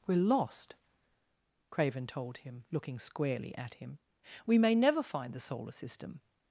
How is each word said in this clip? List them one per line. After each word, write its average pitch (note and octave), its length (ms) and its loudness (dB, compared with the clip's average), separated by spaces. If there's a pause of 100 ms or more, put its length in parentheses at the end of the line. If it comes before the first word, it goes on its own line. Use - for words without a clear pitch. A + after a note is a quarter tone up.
"We're F#3 100 4
lost," G3+ 560 2 (960)
Craven C3 380 0
told B2 300 -8
him, B2 340 -14
looking C#3+ 260 -4
squarely - 560 -4
at B2 220 -10
him. C3 240 -12 (480)
"We A#3 100 8
may A3+ 160 8
never C4+ 300 4
find B2+ 280 -6
the C3 80 -8
Solar A#2 340 -6
System!" - 480 -10 (300)